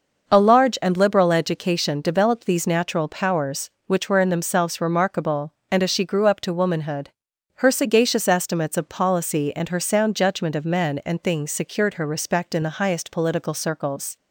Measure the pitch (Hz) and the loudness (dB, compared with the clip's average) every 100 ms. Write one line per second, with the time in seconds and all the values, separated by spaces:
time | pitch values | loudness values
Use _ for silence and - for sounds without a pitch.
0 | _ _ _ 202 202 240 262 - 180 175 | _ _ _ 6 8 6 4 0 -2 2
1 | 202 202 175 165 156 175 185 175 - 147 | 4 4 4 2 0 -4 -2 -2 -2 -2
2 | 160 170 214 233 - 175 180 170 175 175 | 0 2 2 0 -2 -2 0 -2 0 -4
3 | 156 - 190 175 139 139 - _ - 190 | -4 -4 -2 0 -2 -6 -10 _ -2 -2
4 | - 196 185 175 - 185 170 - 165 170 | 2 2 2 0 0 0 -2 -2 -2 0
5 | 190 - 160 147 147 _ _ 190 185 - | 0 -2 -2 -4 -6 _ _ 0 0 -2
6 | 185 196 208 196 - 170 185 165 156 143 | -2 2 2 2 -4 -2 0 -2 -4 -8
7 | 139 _ _ _ _ - 254 - 269 220 | -10 _ _ _ _ 0 2 2 2 4
8 | 240 226 - 180 - 170 156 - 160 - | 4 0 2 0 0 -2 -2 -4 -6 -2
9 | 185 180 165 160 143 - 170 175 - 208 | 0 0 0 -2 -2 -4 -4 -4 0 0
10 | 220 202 190 - 170 151 160 180 160 143 | 0 0 0 0 -4 -4 -2 -2 -2 -4
11 | - 170 190 160 147 - 165 - 208 - | -6 -4 -2 -4 -4 -6 -6 -2 -2 -2
12 | 147 156 - 175 175 170 156 - 196 170 | -6 -6 -2 -4 -2 -4 -4 -2 -2 -2
13 | - - 165 165 165 151 165 156 147 139 | -6 -4 -2 -2 -4 -6 -6 -4 -6 -6
14 | - - _ | -10 -14 _